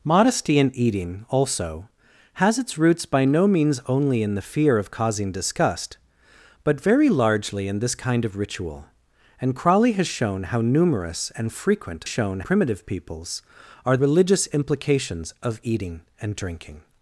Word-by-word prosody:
Modesty 195 - +4
in 135 -2 +4
eating, 100 -6 -2
also, 115 -10 -1 0.5
has 210 +6 +3
its 255 -2 -4
roots 165 +1 +3
by 135 -2 +2
no 150 +8 +4
means 150 -9 +3
only 130 -3 +1
in 105 -1 -2
the 100 - -4
fear 150 -1 +2
of 100 -1 -6
causing 105 -3 -3
disgust, 95 -1 -2 0.7
but 150 -2 +1
very 245 - +5
largely 110 - +1
in 100 +1 -4
this 120 +3 -1
kind 120 -2 -2
of 105 -4 -6
ritual, 90 -8 -7 0.5
and 130 0 -1
Crawley 195 - +4
has 185 -6 0
shown 100 - -3
how 120 +6 -2
numerous 115 - +1
and 115 -1 -5
frequent 115 - -3
shown 95 -1 -3
primitive 150 - 0
peoples 80 -3 -8 0.4
are 130 +1 +4
religious 175 +8 +4
implications 140 - -2
of 115 -3 -4
eating 95 -8 -5 0.2
and 105 -3 -6
drinking. 85 -5 -10
120 Hz, 150 wpm, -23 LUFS, 100-150 Hz, 0.7 s, very